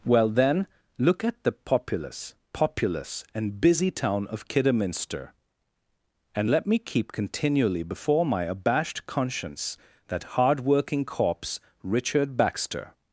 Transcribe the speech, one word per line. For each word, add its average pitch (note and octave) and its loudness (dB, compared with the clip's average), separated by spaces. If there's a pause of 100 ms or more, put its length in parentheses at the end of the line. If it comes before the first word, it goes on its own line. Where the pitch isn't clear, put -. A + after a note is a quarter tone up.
Well, A#2 6
then, C#3 4 (320)
look E3 2
at A#3 -4
the A#2+ 2
populous - -4 (180)
populous F#2 -2 (100)
and G2+ -4
busy E3+ 4
town G2+ -2
of - -8
Kidderminster. G#2 0 (1040)
And G#2+ 0
let C#3+ 2
me A3 2
keep - -2
continually A2 0
before D3 0
my G2 0
abashed G#2+ -2
conscience - -6 (300)
that - -6
hard B2+ 4
working C#3 0
corpse - -2 (240)
Richard B2+ -2
Baxter. - -2 (200)